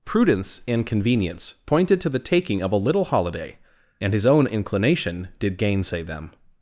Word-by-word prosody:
Prudence 215 - +1
and 115 -1 0
convenience 105 -7 -1
pointed 180 +5 +3
to 165 - -2
the 130 -2 -2
taking 175 - 0
of 95 - -3
a - - +3
little 185 - +1
holiday, 85 -3 -3 0.4
and 100 +1 -1
his 110 +2 0
own 140 0 +6
inclination 100 - -1
did 100 -5 -3
gainsay 95 -5 -1
them. 80 -1 -11
105 Hz, 165 wpm, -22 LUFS, 95-140 Hz, 0.4 s, own